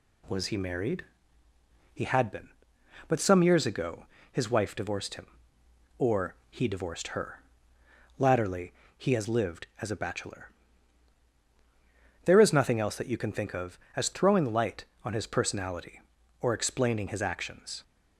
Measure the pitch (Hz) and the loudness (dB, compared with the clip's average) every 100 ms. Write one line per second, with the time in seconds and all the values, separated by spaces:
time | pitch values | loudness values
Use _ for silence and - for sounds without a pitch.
0 | _ _ - 95 - 104 92 87 107 180 | _ _ -8 -6 -4 -4 -4 -4 -4 -6
1 | - _ _ _ _ _ _ _ _ - | -10 _ _ _ _ _ _ _ _ -8
2 | 120 131 107 87 - _ _ _ _ - | 0 0 0 -6 -18 _ _ _ _ -20
3 | - 160 - 190 175 175 127 98 85 87 | -6 -2 6 6 8 6 2 -4 -6 -8
4 | - - - - 110 117 98 - 101 101 | -18 -20 -8 -6 0 2 0 -4 -6 -6
5 | - - - - _ _ _ _ _ - | -6 -14 -18 -20 _ _ _ _ _ -2
6 | 127 104 90 - _ - 123 95 90 82 | 2 2 -2 -8 _ -4 -4 -2 -8 -8
7 | - 104 - - _ _ _ _ _ - | -8 -8 -8 -12 _ _ _ _ _ -20
8 | - - 135 127 104 90 87 _ - _ | -20 0 4 4 2 -4 -10 _ -20 _
9 | - 120 104 117 95 82 - - 101 104 | -2 -2 0 0 -2 -6 -18 -12 -8 -6
10 | 87 - - - - _ _ _ _ _ | -6 -8 -14 -18 -20 _ _ _ _ _
11 | _ _ _ _ _ _ _ _ _ _ | _ _ _ _ _ _ _ _ _ _
12 | - _ - 190 214 147 127 113 104 - | -20 _ 6 8 8 6 2 0 0 -4
13 | - 113 110 98 104 92 90 - - - | -4 -2 -2 -4 -6 -6 -8 -12 -12 -6
14 | - - 185 202 131 110 110 - - _ | -6 2 4 4 2 0 -2 -4 -20 _
15 | 117 107 - - 113 104 92 87 - - | -6 -4 -2 0 0 -2 -6 -8 -10 -20
16 | _ _ _ _ 123 107 - - 123 110 | _ _ _ _ -2 -2 -4 0 0 0
17 | 98 98 98 87 - - - - - _ | -4 -4 -4 -4 -10 -12 -14 -14 -16 _
18 | _ | _